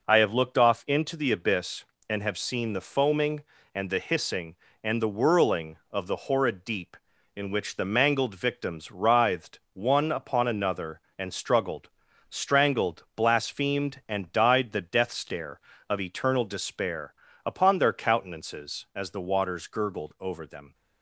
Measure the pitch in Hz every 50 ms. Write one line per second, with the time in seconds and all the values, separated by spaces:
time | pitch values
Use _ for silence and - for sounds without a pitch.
0 | _ - 110 110 110 98 107 123 127 123 _ 135 120 117 113 - - - 139 151
1 | 156 - - 151 151 131 107 90 85 110 98 90 90 - - - - _ _ _
2 | _ - 107 107 101 104 95 - - - 127 120 117 113 104 95 - - - 143
3 | 139 147 151 151 151 151 151 147 - _ _ _ _ _ _ 98 98 92 95 92
4 | - - 165 160 - - 107 92 85 82 82 _ _ _ _ _ - 110 113 117
5 | 110 107 98 104 123 151 175 175 151 113 98 85 80 78 78 _ _ _ - 101
6 | 92 92 98 90 - - 135 135 135 123 104 92 _ - 113 95 87 _ - -
7 | _ _ _ _ _ _ _ 101 101 98 98 104 101 - - - 95 95 107 120
8 | 135 147 143 135 131 117 95 90 - 123 123 _ - 92 85 78 - - - 90
9 | 98 113 120 120 120 107 92 82 - - - - _ _ _ 95 104 123 139 143
10 | 151 160 151 120 _ - - 123 120 120 113 101 98 95 90 87 85 80 78 -
11 | _ _ _ - 95 92 - - - - 127 117 101 95 80 73 - _ _ _
12 | _ _ _ _ _ _ - - - - 143 139 143 147 135 120 98 90 82 -
13 | - _ _ - 110 117 117 113 - - - - 139 143 143 143 143 139 135 -
14 | _ - 107 101 95 82 - 110 110 120 127 131 131 110 104 104 90 _ - 117
15 | 120 - - - - - 95 85 80 73 71 _ _ - - - _ _ 104 98
16 | 98 87 - - - 131 131 127 117 95 101 92 - - - - 98 90 85 78
17 | 73 71 _ _ _ _ _ _ _ 98 - - 185 190 196 175 143 113 110 -
18 | - 120 113 113 - 92 87 78 78 - - 76 73 71 - - - _ _ 101
19 | 98 87 - 101 90 90 95 95 95 92 90 85 - - - 110 107 101 87 90
20 | 78 76 - _ 92 92 85 82 78 73 78 73 71 71 _ _ _ _ _ _